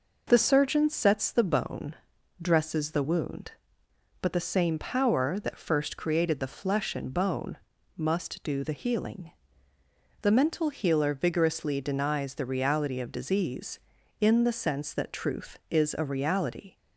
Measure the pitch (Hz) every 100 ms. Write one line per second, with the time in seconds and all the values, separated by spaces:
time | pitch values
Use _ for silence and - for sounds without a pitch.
0 | _ _ - 240 - 277 277 302 302 -
1 | 202 214 - - 202 135 - - - -
2 | _ _ _ _ 170 160 - 160 147 147
3 | 139 170 - - - - _ _ _ _
4 | _ _ 180 175 - 196 175 160 - 254
5 | 269 147 131 190 - - - 151 151 -
6 | 165 156 170 151 131 - 185 208 - -
7 | 131 131 196 147 - - _ _ _ -
8 | 156 170 - - - 139 139 151 240 233
9 | 117 - 160 _ _ _ _ _ _ _
10 | _ _ 202 220 311 - 311 - 175 156
11 | 147 139 175 170 160 - 151 139 135 139
12 | 143 147 139 - 127 131 131 151 147 127
13 | 127 - - 202 160 127 - - _ _
14 | _ _ 214 233 240 233 165 139 147 -
15 | - - - - - - _ 156 151 -
16 | 143 135 139 190 147 - 190 _ _